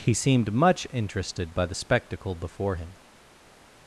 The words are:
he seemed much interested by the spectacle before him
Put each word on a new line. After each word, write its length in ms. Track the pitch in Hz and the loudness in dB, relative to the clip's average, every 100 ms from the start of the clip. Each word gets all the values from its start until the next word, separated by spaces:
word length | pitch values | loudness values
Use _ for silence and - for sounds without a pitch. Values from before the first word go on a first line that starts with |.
he 120 | - | 2
seemed 360 | 110 143 131 107 | 2 4 4 2
much 360 | 110 175 175 - | 4 4 4 -2
interested 640 | 127 104 101 90 - 85 | -4 -4 -4 -6 -6 -4
by 120 | 87 | -2
the 100 | 87 | -2
spectacle 600 | 90 - 120 - 92 98 | -4 0 0 0 -10 -8
before 420 | 87 85 - 98 | -8 -8 -4 -4
him 220 | 87 82 92 - - - - - - - - | -4 -8 -16 -20 -20 -20 -20 -20 -20 -20 -20